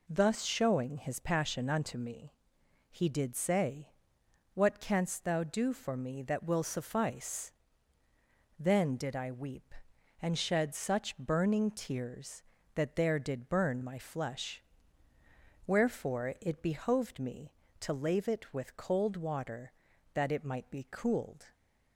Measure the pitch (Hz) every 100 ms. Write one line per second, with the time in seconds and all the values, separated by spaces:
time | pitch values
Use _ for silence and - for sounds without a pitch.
0 | - 160 202 220 - - 226 175 123 143
1 | - 123 - 165 151 - 127 156 147 123
2 | 120 117 147 _ _ _ _ _ _ -
3 | 175 139 131 - - 185 151 139 - _
4 | _ _ _ _ _ - 202 - - 196
5 | 180 - 180 165 160 214 247 247 - 127
6 | 127 135 131 147 165 170 160 165 - 220
7 | 196 131 - - - _ _ _ _ _
8 | _ _ _ _ _ - 156 202 160 127
9 | 143 131 127 123 139 131 _ - - -
10 | _ _ 165 165 - 170 156 - - 202
11 | - - 127 160 196 214 214 214 - 127
12 | 123 123 139 - - _ _ - 147 -
13 | 165 156 139 131 123 180 180 123 127 131
14 | - - 143 123 - - _ - _ _
15 | - _ - - - - - 196 240 -
16 | 143 123 123 - 170 156 170 147 - 254
17 | 233 - 127 - 147 _ _ - - 139
18 | 151 190 214 214 - 139 127 - - 185
19 | 208 185 160 143 127 117 127 _ _ _
20 | _ - 139 147 143 127 - 143 - -
21 | 233 190 - - - _ _ _ _